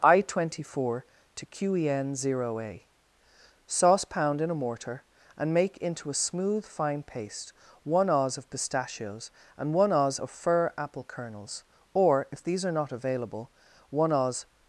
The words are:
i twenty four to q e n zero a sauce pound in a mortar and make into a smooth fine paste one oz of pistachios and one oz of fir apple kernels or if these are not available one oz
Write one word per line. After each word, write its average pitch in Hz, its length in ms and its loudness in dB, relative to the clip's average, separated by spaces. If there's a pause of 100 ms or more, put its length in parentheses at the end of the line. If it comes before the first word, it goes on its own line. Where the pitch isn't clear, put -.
i 170 180 8
twenty 165 500 -4
four 123 340 -2 (300)
to - 100 -12
q 196 300 -4
e 165 120 0
n 139 280 -2
zero 127 440 -2
a 110 280 -10 (800)
sauce 185 380 4
pound 147 360 0
in 160 80 0
a 170 60 -2
mortar 120 480 -6 (340)
and 156 160 -2
make 185 240 2
into 165 320 -6
a 139 60 -6
smooth 202 500 -2
fine 147 380 -4
paste - 500 -12 (300)
one 180 260 2
oz 135 260 4
of 131 140 -14
pistachios 117 800 -6 (280)
and 151 180 -2
one 202 160 4
oz 139 260 4
of - 140 -8
fir 170 480 0
apple 147 260 -8
kernels 110 600 -12 (280)
or 151 400 4
if 139 100 -14
these 180 220 -2
are 180 80 -2
not 151 200 -2
available 120 600 -6 (380)
one 156 200 2
oz 127 360 0 (240)